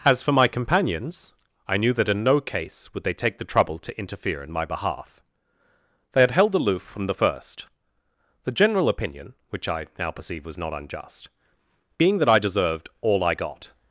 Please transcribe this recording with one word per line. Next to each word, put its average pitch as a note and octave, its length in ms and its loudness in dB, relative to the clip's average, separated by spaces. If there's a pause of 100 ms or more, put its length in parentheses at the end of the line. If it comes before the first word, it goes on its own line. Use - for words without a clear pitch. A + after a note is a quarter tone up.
As C3 200 4
for - 80 2
my C3 160 6
companions, B2 880 -2 (320)
I F#2+ 100 0
knew A#2 160 2
that A2 160 2
in G#2 140 0
no C#3 180 4
case - 520 -8
would G2 100 -8
they F#2 100 -2
take A#2 240 -2
the G#2 80 -8
trouble F2 340 2
to - 200 -10
interfere F#2 420 -6
in D2 100 -12
my E2 140 -2
behalf; D#2+ 560 -6 (920)
they C3 80 6
had B2+ 100 6
held F#3+ 240 2
aloof G#2+ 260 2
from - 240 -8
the F#2 140 -4
first, - 480 -2 (760)
the B2 140 -6
general G3 320 4
opinion D#2+ 460 -6 (160)
(which - 180 -6
I D#2+ 160 -4 (140)
now E2+ 100 -2
perceive D#2 340 -10
was D#2+ 140 -12
not E2 160 -6
unjust) D2 560 -12 (720)
being F#3+ 180 4
that D3 120 4
'I A2 100 8
deserved F2+ 500 0 (120)
all G2+ 220 2
I E2+ 120 2
got.' D2+ 380 -10 (160)